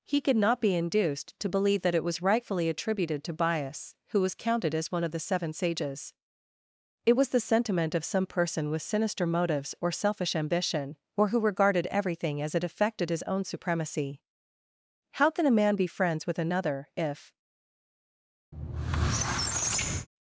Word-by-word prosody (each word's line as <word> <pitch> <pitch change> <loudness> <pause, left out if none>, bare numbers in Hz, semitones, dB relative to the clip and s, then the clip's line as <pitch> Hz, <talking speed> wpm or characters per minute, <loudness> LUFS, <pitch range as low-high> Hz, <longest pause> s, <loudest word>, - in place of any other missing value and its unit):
He 285 0 0
could 270 -4 +3
not 225 +3 +3
be 205 -5 +3
induced 170 -3 -1
to 200 - -2
believe 200 +1 +2
that 180 -1 +2
it 165 - +2
was 170 0 -2
rightfully 195 -4 +1
attributed 165 -4 -2
to 165 - -5
Bias, 155 -4 -2
who 205 - +1
was 185 0 0
counted 230 -9 -1
as 160 +1 -2
one 175 -1 -1
of 165 - -1
the 165 - -4
Seven 170 -1 -2
Sages. 160 -5 -3 0.9
It 235 - +8
was 265 +1 +3
the 250 - +3
sentiment 215 -8 +1
of 165 -2 -1
some 190 -1 0
person 170 -4 -1
with 160 +1 -2
sinister 210 -2 -1
motives 165 -4 0
or 175 0 0
selfish 200 -2 0
ambition, 155 -2 -1 0.2
or 210 0 +4
who 240 - +2
regarded 200 -4 +3
everything 170 -7 -2
as 150 +3 -4
it 170 - +1
affected 185 +1 -1
his 165 -1 -2
own 190 0 -2
supremacy. 160 -6 -4 0.9
How 290 +2 +6
can 320 0 -1
a 280 - +6
man 210 -2 +5
be 190 -2 +1
friends 165 -3 -1
with 170 0 -2
another, 160 -5 -2
if 150 -5 -5
175 Hz, 165 wpm, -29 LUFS, 160-205 Hz, 0.9 s, It